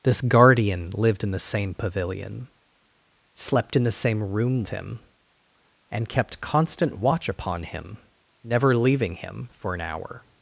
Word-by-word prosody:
This 130 Hz, +1 st, +3 dB
guardian 120 Hz, -8 st, +6 dB
lived 110 Hz, -1 st, +1 dB
in 105 Hz, -, -1 dB
the 95 Hz, -1 st, -4 dB
same 100 Hz, -3 st, -2 dB
pavilion, 100 Hz, +3 st, -6 dB, 0.9 s
slept -, -, -1 dB
in 135 Hz, -, +4 dB
the 120 Hz, -, +1 dB
same 110 Hz, 0 st, 0 dB
room 115 Hz, +5 st, -1 dB
him, -, -, -9 dB, 0.9 s
and 115 Hz, -2 st, -5 dB
kept 125 Hz, -5 st, -2 dB
constant 160 Hz, -, 0 dB
watch 135 Hz, -, 0 dB
upon 85 Hz, -2 st, -6 dB
him, -, -, -12 dB, 0.5 s
never 120 Hz, +2 st, +3 dB
leaving 120 Hz, -6 st, +2 dB
him 60 Hz, -5 st, -12 dB
for 90 Hz, -, -7 dB
an 85 Hz, -, -7 dB
hour. 80 Hz, -1 st, -9 dB
110 Hz, 145 wpm, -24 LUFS, 95-125 Hz, 0.9 s, guardian